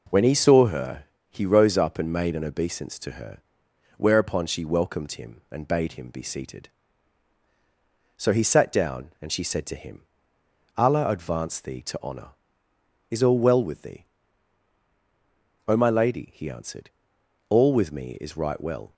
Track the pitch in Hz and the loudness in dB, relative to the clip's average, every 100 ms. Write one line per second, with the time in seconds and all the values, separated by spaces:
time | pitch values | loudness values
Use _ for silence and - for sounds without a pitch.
0 | - 98 120 143 - 131 120 73 64 71 | 2 2 4 4 8 8 6 0 -6 -10
1 | - _ _ - 95 104 107 92 80 - | -16 _ _ -6 4 6 6 4 0 -2
2 | 82 85 87 78 78 71 85 - - - | -4 -2 -2 -4 -6 -4 -6 -6 -12 -12
3 | - 67 53 50 _ _ _ _ _ _ | -14 -12 -16 -18 _ _ _ _ _ _
4 | 107 110 101 92 85 - 78 85 90 85 | 4 4 4 -2 -4 -6 -2 0 0 -4
5 | 73 - 57 57 _ 73 76 82 82 - | -8 -12 -14 -18 _ -14 -4 -2 -2 -8
6 | 62 64 - 71 65 50 - _ _ _ | -14 -12 -10 -10 -10 -16 -20 _ _ _
7 | _ _ _ _ _ _ _ _ _ _ | _ _ _ _ _ _ _ _ _ _
8 | _ _ - 104 110 156 123 107 80 64 | _ _ 0 0 2 2 2 0 -2 -6
9 | 73 _ 78 - 85 80 - 71 - - | -14 _ -10 -8 -4 -6 -6 -14 -14 -20
10 | _ _ _ _ _ _ _ - 123 151 | _ _ _ _ _ _ _ 0 2 2
11 | 117 101 87 80 82 - - 64 - - | 0 -4 -4 -4 -4 -8 -10 -12 -10 -10
12 | 67 65 - _ _ _ _ _ _ _ | -10 -12 -16 _ _ _ _ _ _ _
13 | _ 113 127 123 120 123 95 69 - 50 | _ 2 4 6 4 4 0 -8 -14 -18
14 | _ _ _ _ _ _ _ _ _ _ | _ _ _ _ _ _ _ _ _ _
15 | _ _ _ _ _ _ - 110 120 113 | _ _ _ _ _ _ 0 2 4 4
16 | 120 117 - _ 76 60 - - - _ | 0 -2 -14 _ -12 -10 -14 -16 -18 _
17 | _ _ _ _ _ 110 139 131 82 73 | _ _ _ _ _ 4 6 4 0 -4
18 | 64 - 76 80 76 - 80 65 52 | -10 -12 -12 -6 -6 -4 -6 -8 -10